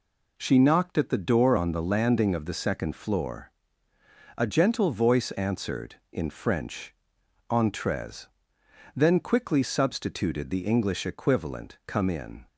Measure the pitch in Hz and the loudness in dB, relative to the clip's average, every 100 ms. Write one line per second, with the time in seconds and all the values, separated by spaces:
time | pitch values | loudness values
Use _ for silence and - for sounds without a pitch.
0 | _ _ _ _ - 131 135 165 180 - | _ _ _ _ 4 6 6 4 2 -2
1 | - 113 87 117 127 110 87 82 85 101 | 0 -2 2 4 4 2 0 -2 -2 0
2 | 117 113 104 87 76 85 - 98 80 - | 2 2 2 0 -4 -6 -4 -4 -6 -6
3 | - 98 65 57 - _ _ _ _ _ | -4 -2 -4 -8 -14 _ _ _ _ _
4 | _ _ - - 113 151 196 233 190 104 | _ _ -20 -6 -2 2 2 2 0 2
5 | 117 123 - - 98 92 - 60 57 - | 2 2 0 -4 -2 -2 -6 -8 -8 -16
6 | _ - 80 - 120 85 58 - - _ | _ -6 -6 -2 -2 -2 -4 -12 -16 _
7 | _ _ _ _ _ 117 110 - 101 71 | _ _ _ _ _ 2 2 0 -4 -4
8 | 57 - - _ _ _ _ _ - - | -8 -14 -20 _ _ _ _ _ -14 0
9 | 156 175 - 240 - 147 123 - 135 - | 2 2 2 -2 2 0 0 -2 -2 -2
10 | 95 - 90 76 69 92 92 117 101 87 | -8 -2 -2 -2 -4 -4 0 0 2 -2
11 | 92 - - 123 73 60 57 - - 107 | -6 -4 0 0 -2 -10 -12 -18 -6 -2
12 | 95 82 57 57 - | -2 -2 -8 -16 -20